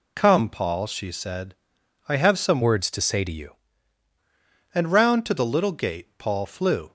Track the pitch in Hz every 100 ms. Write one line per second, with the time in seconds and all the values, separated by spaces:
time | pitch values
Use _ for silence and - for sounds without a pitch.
0 | _ - 208 185 110 - 92 85 107 -
1 | 95 - 95 92 95 - _ _ _ _
2 | - 143 175 190 - 143 117 107 - -
3 | - 104 92 80 71 _ _ _ _ _
4 | _ _ _ _ _ _ _ 180 165 196
5 | 240 240 226 156 117 143 196 156 98 82
6 | - _ 110 98 101 - 185 113 78